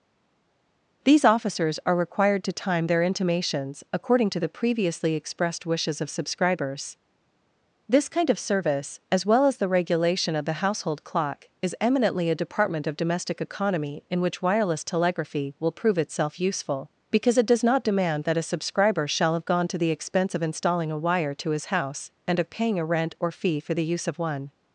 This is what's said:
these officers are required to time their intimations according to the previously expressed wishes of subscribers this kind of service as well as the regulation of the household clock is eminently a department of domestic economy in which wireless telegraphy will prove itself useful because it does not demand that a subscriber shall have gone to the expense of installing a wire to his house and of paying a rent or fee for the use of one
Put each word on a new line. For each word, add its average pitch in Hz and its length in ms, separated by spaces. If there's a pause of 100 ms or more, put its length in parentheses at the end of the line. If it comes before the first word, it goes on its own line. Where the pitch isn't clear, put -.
(1040)
these 285 220
officers 202 640
are 180 80
required 196 480
to 180 100
time 170 320
their 170 180
intimations 175 880
according 233 400
to 180 80
the 165 100
previously 180 640
expressed - 500
wishes 165 340
of 147 120
subscribers 160 840 (920)
this 269 180
kind 330 220
of 202 80
service 165 600 (120)
as 185 140
well 240 220
as 262 100
the 202 100
regulation 175 680
of 151 100
the 156 160
household 190 420
clock 151 440 (160)
is 180 180
eminently 214 480
a 160 120
department 165 440
of 151 120
domestic 170 440
economy 160 720
in 180 100
which 180 220
wireless 185 400
telegraphy 165 760
will 160 120
prove 208 260
itself 151 420
useful 156 520 (180)
because 220 280
it 240 100
does 240 160
not 240 200
demand 180 420
that 160 120
a 165 60
subscriber 180 640
shall 165 260
have 165 120
gone 175 240
to 175 100
the 165 120
expense 185 440
of 165 80
installing 165 480
a 156 80
wire 160 340
to 160 160
his 151 160
house 147 460 (160)
and 175 120
of 165 120
paying 226 280
a 165 60
rent 165 340
or 170 120
fee 160 280
for - 140
the 160 120
use 170 220
of 156 120
one 143 320 (240)